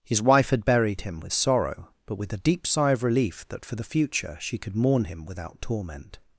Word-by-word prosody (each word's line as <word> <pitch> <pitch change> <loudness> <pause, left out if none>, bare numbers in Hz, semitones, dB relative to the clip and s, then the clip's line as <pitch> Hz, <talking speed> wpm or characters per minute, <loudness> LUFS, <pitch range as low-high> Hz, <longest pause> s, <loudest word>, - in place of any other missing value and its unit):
His 115 -3 +1
wife 135 +3 +6
had 130 -7 0
buried 115 -6 +2
him 85 -6 -9
with - - -9
sorrow, - - 0
but 105 - -7
with 105 -1 -8
a 105 +5 -4
deep 175 +2 +1
sigh 145 -2 +3
of 125 -2 -1
relief 120 -6 0
that - - -11
for - - -9
the 115 - -9
future 155 -3 -1
she - - -5
could 100 - -10
mourn 125 -1 +2
him 80 -4 -12
without 85 -1 -12
torment. 90 - -8
115 Hz, 225 wpm, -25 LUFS, 95-135 Hz, -, wife